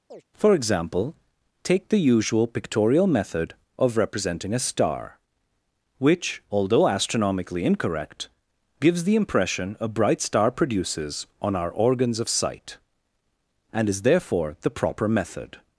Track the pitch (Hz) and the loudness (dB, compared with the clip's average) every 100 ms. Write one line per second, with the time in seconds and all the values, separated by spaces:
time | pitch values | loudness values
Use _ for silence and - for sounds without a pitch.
0 | _ 220 _ _ 214 185 107 92 82 90 | _ -20 _ _ 4 4 2 -2 0 -4
1 | 123 - _ _ _ _ - 185 _ 214 | -4 -8 _ _ _ _ -2 -2 _ 2
2 | 143 117 104 113 117 - - 113 110 147 | 4 2 2 0 0 -4 -4 0 2 4
3 | 196 127 95 82 80 - _ - 127 113 | 4 2 0 -4 -6 -8 _ -2 0 2
4 | 98 107 95 85 92 120 - - 92 65 | 0 -2 -4 -4 -4 -4 -4 0 0 -2
5 | 53 - _ _ _ _ _ _ _ _ | -10 -18 _ _ _ _ _ _ _ _
6 | 131 175 - - _ 101 98 117 175 98 | 2 2 -2 -10 _ -2 2 4 4 0
7 | - 120 101 92 87 87 113 196 107 80 | -2 0 0 0 -4 -2 0 0 -2 -4
8 | 73 - - _ _ _ _ _ 151 175 | -8 -12 -18 _ _ _ _ _ 2 2
9 | 170 220 202 113 92 - 92 107 113 107 | 0 0 2 0 0 -2 -6 -6 -6 0
10 | 107 165 - 113 110 - 156 104 85 - | 2 2 0 2 2 2 0 0 -2 -6
11 | 76 - - _ 101 95 85 - 117 127 | -8 -10 -14 _ -4 -2 -4 0 2 2
12 | 123 113 113 - 78 - - - _ _ | 0 -2 -4 -2 -4 -6 -18 -20 _ _
13 | _ _ _ _ _ _ _ 110 107 98 | _ _ _ _ _ _ _ -2 0 0
14 | 110 175 - 92 78 76 143 - 90 - | 2 2 2 -2 -2 -4 -6 -2 -4 -2
15 | 107 110 90 - - - _ | 0 0 -2 -10 -14 -18 _